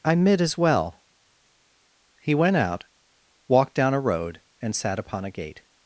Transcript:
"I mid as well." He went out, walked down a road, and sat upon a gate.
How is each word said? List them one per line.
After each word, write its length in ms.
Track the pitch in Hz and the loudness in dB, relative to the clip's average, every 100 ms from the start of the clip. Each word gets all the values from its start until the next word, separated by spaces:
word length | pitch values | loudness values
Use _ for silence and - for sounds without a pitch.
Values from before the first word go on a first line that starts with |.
"I 120 | 156 | 2
mid 260 | 170 185 196 | 2 2 2
as 160 | 165 - | 0 0
well." 460 | 170 120 80 - _ _ _ _ _ _ _ _ _ _ _ _ | 2 2 -2 -10 _ _ _ _ _ _ _ _ _ _ _ _
He 140 | - | -2
went 220 | 147 170 185 | 0 2 2
out, 280 | 95 87 - _ _ _ _ _ - | -2 -4 -12 _ _ _ _ _ 2
walked 260 | 127 139 | 2 2
down 200 | - 131 | 0 0
a 60 | 139 | 0
road, 420 | 131 82 85 85 _ _ | -2 -2 -4 -10 _ _
and 140 | 113 | -6
sat 240 | 107 107 98 | -4 -4 -6
upon 260 | - 101 | -6 -8
a 60 | 98 | -8
gate. 320 | 95 78 - _ _ | -10 -14 -14 _ _